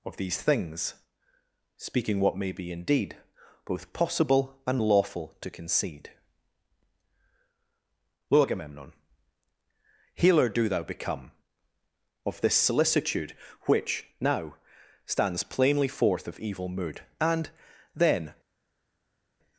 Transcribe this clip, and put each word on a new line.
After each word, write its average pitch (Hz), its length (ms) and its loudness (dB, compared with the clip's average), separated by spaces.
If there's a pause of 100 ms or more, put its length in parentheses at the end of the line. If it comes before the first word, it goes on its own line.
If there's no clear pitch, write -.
Of 95 140 -8
these 92 240 -4
things, 90 540 -2 (800)
speaking 110 420 -2
what 98 160 4
may 95 160 -4
be 87 200 -8
indeed 87 460 -2 (500)
Both - 260 -6
possible 135 720 0
and 131 160 0
lawful 101 640 2
to 92 80 -8
concede. 82 640 -6 (2250)
lo 147 120 8
AGAMEMNON. 78 520 -2 (1200)
Healer 160 360 6
do 113 180 2
thou 90 160 0
become! 76 480 -6 (920)
of - 180 -4
this 107 120 2
solicitude - 840 0 (260)
Which, - 480 0 (100)
now, 117 380 -2 (460)
stands 95 380 -2
plainly 139 460 2
forth 101 420 0
of - 100 -10
evil 92 300 -4
mood, 90 320 -4 (180)
And, 165 300 0 (460)
then 110 400 0 (1200)